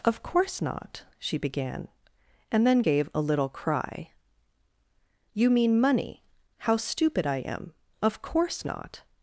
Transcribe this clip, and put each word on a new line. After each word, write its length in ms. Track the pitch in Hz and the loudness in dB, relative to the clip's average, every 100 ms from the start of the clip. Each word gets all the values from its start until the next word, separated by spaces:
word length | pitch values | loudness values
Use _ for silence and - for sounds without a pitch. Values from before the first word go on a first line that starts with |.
"Of 200 | - 220 | 0 -2
course 380 | - 349 381 - | 0 0 0 -2
not," 440 | 151 - - - - _ | -4 -4 -10 -18 -20 _
she 180 | - 147 | -6 -4
began, 500 | 143 135 131 131 - _ _ _ _ _ _ | -4 -4 -6 -8 -12 _ _ _ _ _ _
and 140 | 220 | 2
then 160 | 240 254 | 4 4
gave 300 | 196 143 147 | 4 2 0
a 80 | 151 | -2
little 280 | 151 147 135 | 0 0 0
cry. 600 | - - 143 - - 165 _ _ _ _ _ _ _ _ _ _ _ _ | -2 -2 -2 -2 -10 -14 _ _ _ _ _ _ _ _ _ _ _ _
"You 180 | 202 247 | 0 4
mean 300 | 240 233 226 | 4 4 4
money. 420 | 269 247 - - _ _ _ _ | 4 2 -2 -12 _ _ _ _
How 180 | - 220 | 0 0
stupid 500 | - - 320 302 147 | -2 0 0 0 -2
I 100 | 135 | -4
am! 360 | - - 170 _ _ _ | -4 -8 -10 _ _ _
Of 200 | 220 - | -2 -2
course 440 | - 320 339 - | -4 -2 0 -4
not!" 380 | 143 - - - _ _ | -6 -8 -10 -18 _ _